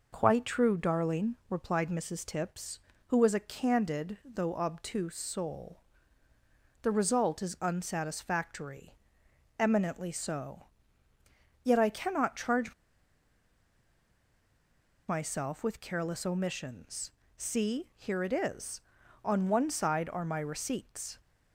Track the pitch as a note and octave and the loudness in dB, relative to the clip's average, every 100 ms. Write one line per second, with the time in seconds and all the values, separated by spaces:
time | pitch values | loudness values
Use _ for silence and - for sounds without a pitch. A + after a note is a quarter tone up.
0 | _ - - A#3+ A#3+ - A#3+ F#3+ F3 E3 | _ 4 6 6 2 4 4 4 2 2
1 | E3 D#3+ G#3+ A#3+ _ F3+ - E3+ E3 E3+ | 2 0 -2 -4 _ -6 0 0 0 -2
2 | - E3+ - D#3 E3 - - - - _ | -4 -8 -6 -4 -6 -8 -14 -14 -18 _
3 | _ B3 A3+ G3+ - - B3 A#3+ F#3+ D3 | _ 6 6 4 -4 -4 2 2 2 -4
4 | E3 G3+ C#4 A3 E3+ - E3+ E3 - A3 | -6 -10 -10 -4 -2 0 -4 -4 -6 -4
5 | E3+ - - - E3 C#3 - - _ _ | -4 -6 -8 -6 -6 -8 -14 -18 _ _
6 | _ _ _ _ _ _ _ _ A#3 G#3+ | _ _ _ _ _ _ _ _ 2 2
7 | F#3+ B3 G3+ D3+ F3+ - F3+ F3 - E3 | 4 4 2 0 -6 -2 -2 -2 -2 -4
8 | D#3 - - F3 E3 - C#3+ C3+ - - | -4 -6 -2 -2 -2 -10 -10 -12 -18 -20
9 | _ _ _ _ _ - A3 G#3+ F3 - | _ _ _ _ _ 0 4 4 2 -2
10 | F3+ E3 - D3+ C3+ - - _ _ _ | -6 -6 -4 -4 -6 -12 -20 _ _ _
11 | _ _ _ _ _ _ B3+ A#3 A3 - | _ _ _ _ _ _ 4 6 6 2
12 | F#4+ F4+ A#3+ - - A#3+ A3+ - _ _ | -2 0 0 0 2 2 0 -10 _ _
13 | _ _ _ _ _ _ _ _ _ _ | _ _ _ _ _ _ _ _ _ _
14 | _ _ _ _ _ _ _ _ _ _ | _ _ _ _ _ _ _ _ _ _
15 | - E3 D#3 - C#3 D#3 A3+ - - F3 | -2 -2 -2 -4 -4 -2 -4 -4 -6 -2
16 | E3 E3 F#3 F3+ F#3 - C3+ G#2+ - - | -2 -2 -2 0 -2 -4 -10 -12 -12 -10
17 | - _ _ - - A#3 G#3+ B3 F#4 _ | -10 _ _ -10 -2 0 0 -2 -6 _
18 | - F#3 F#3 C#4 E3 - - - _ _ | -4 -2 0 0 0 -4 -12 -14 _ _
19 | - - - G3+ F#3 G#3+ D4+ - E3 D#3 | -20 -8 0 2 4 2 2 0 0 0
20 | E3 - E3 D#3 D3 D3+ - B3 - - | -2 -4 -4 -4 -4 -6 -4 -4 -6 -12
21 | - - _ _ _ | -12 -14 _ _ _